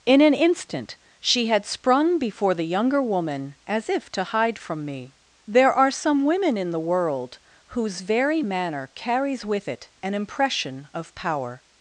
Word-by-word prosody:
In 265 +3 +8
an 305 -1 +8
instant 330 +5 0 0.2
she 240 -2 +3
had 210 -3 +2
sprung 290 +11 +3
before 210 - 0
the 170 -2 -3
younger 215 +12 +1
woman, 155 - -3
as 215 - -3
if 380 -2 -2
to 190 - -1
hide 225 +3 0
from 160 -3 -8
me. 135 -2 -10 0.3
There 255 +4 +6
are 270 +2 +5
some 280 0 +1
women 325 - +2
in 180 -3 -3
the 165 - -3
world 160 -7 -2 0.3
whose 215 -6 -4
very 260 +11 +1
manner 180 - -3
carries 255 0 -2
with 205 -1 -3
it - - -9
an 195 +2 -3
impression 205 - -2
of 165 -1 -10
power. 135 -7 -5
210 Hz, 170 wpm, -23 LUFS, 165-265 Hz, 0.3 s, In